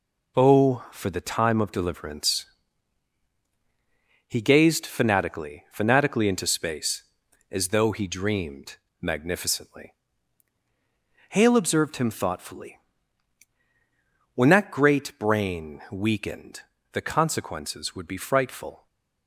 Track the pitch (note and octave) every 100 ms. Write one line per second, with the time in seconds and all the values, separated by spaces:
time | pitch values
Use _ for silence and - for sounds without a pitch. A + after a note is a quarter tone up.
0 | _ _ _ C3 C3+ C#3 C3+ B2 - -
1 | G2+ F2+ - - A2+ A2 G#2 G2+ F2 E2
2 | D#2+ D2+ - - - _ _ _ _ _
3 | _ _ _ _ _ _ _ _ _ _
4 | _ _ _ B2 G#2+ D3 D#3+ D#3 - -
5 | A#2 G2 E2+ - D2 D2 _ - G#2+ C3
6 | C#3+ A#2+ G#2 F#2 - - E2+ D2+ - -
7 | _ _ _ _ _ F#2+ F#2+ G#2+ A2 G2+
8 | F#2+ F#2 G2+ G2+ D#2+ C#2 - - _ _
9 | F2 D#2 E2 F2 F2+ - D#2 - - _
10 | _ _ _ _ _ _ _ _ _ _
11 | _ _ _ F#3+ A#3+ A#3+ E3+ D#3+ D3+ -
12 | A#2 - F#2+ F2+ - F#2+ - _ _ _
13 | _ _ _ _ _ _ _ _ _ _
14 | _ _ _ - B2+ F#3+ G3+ C3+ C#3+ C#3+
15 | - _ G#2+ G#2+ G2 F2 D#2 C#2+ - F#2+
16 | G#2+ G#2+ - D#2 D#2 - - _ _ G#2
17 | - - D#3 - - D#2+ D2 D2+ D2+ G2
18 | E2 F#2+ - C3+ C3 - D2+ - _ _
19 | _ _